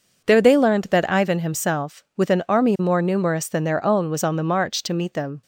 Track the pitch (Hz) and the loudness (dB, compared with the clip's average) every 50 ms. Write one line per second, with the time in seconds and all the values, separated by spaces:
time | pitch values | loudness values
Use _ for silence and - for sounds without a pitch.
0 | _ _ _ _ _ - 214 226 208 247 277 294 262 220 214 202 196 - - 180 | _ _ _ _ _ 4 4 6 6 6 6 6 4 2 2 0 0 0 0 0
1 | - - 190 190 196 180 175 175 170 160 156 - - 180 160 147 143 147 - - | 0 2 0 0 0 0 -2 -2 -2 -4 -6 -4 -2 -2 -2 -2 -6 -8 -12 -20
2 | _ _ _ - 190 - 190 180 - - 202 226 247 240 208 180 180 175 180 175 | _ _ _ -4 0 2 2 0 0 0 0 2 2 2 0 0 0 0 0 0
3 | 175 180 190 202 185 170 160 160 160 - - 165 156 160 156 - - 202 214 202 | 0 0 -2 0 0 -2 -2 -2 -4 -4 -4 -4 -2 -2 -2 0 0 0 0 0
4 | 170 156 156 156 - 160 160 160 156 160 175 190 180 - - - - - 175 170 | 0 -2 -4 -2 -2 -2 -2 -2 -2 -2 -2 -2 -2 -4 -6 -8 -6 -4 -4 -4
5 | 175 175 _ 156 143 139 143 143 _ | -4 -4 _ -6 -6 -6 -10 -12 _